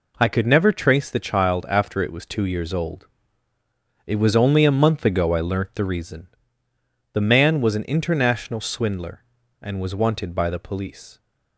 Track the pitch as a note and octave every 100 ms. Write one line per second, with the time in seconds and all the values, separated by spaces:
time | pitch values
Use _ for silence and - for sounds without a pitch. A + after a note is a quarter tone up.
0 | _ _ A#2 - A2+ D3 G3+ - - C3+
1 | - - - G2+ F#2 F2+ - G2+ G#2 G2+
2 | F2+ E2 - - F#2+ F2 E2 F2+ E2 -
3 | _ _ _ _ _ _ _ _ _ _
4 | - G#2 A2 A2 B2+ D3+ D3+ C#3 D3+ D#3
5 | A2+ F2+ E2+ E2+ E2+ F#2 F#2+ - G2 F2
6 | E2 E2+ F#2+ _ _ _ _ _ _ _
7 | _ G#2+ G#2 B2 D3 D#3+ A2+ G#2 - D#3
8 | D#3+ D#3+ B2 A#2+ - A2+ - - A2 F#2+
9 | E2+ - _ _ _ _ G2+ G2 F#2 G2
10 | A2+ A2 F2+ F2 E2+ E2+ - G2 F#2+ -
11 | - - _ _ _